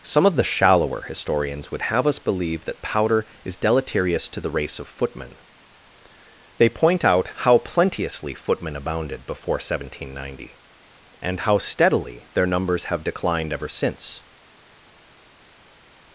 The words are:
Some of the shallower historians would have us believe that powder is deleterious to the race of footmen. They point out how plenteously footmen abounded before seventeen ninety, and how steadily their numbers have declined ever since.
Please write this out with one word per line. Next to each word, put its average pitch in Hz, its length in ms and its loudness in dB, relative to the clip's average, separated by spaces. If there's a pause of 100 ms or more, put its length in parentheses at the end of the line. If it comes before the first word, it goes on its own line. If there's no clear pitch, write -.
Some 156 220 4
of 190 100 4
the 123 80 4
shallower 82 640 4
historians 73 640 -4
would - 120 -6
have 123 240 0
us 147 120 0
believe 87 460 -2
that - 180 -8
powder 110 440 2 (180)
is - 140 -6
deleterious 104 720 2
to - 100 -6
the 80 100 -2
race 78 300 -2
of - 80 -10
footmen. - 480 -6 (1200)
They 117 120 6
point 175 340 2
out 92 320 4
how 123 220 6
plenteously 92 760 -2
footmen 82 420 -2
abounded 71 500 -6
before 76 340 -4
seventeen 69 540 -6
ninety, 67 420 -12 (640)
and 92 200 -4
how 104 180 4
steadily 95 760 0
their 92 140 2
numbers 90 400 0
have 85 180 -4
declined 82 480 -2
ever 73 160 -6
since. - 560 -4 (1900)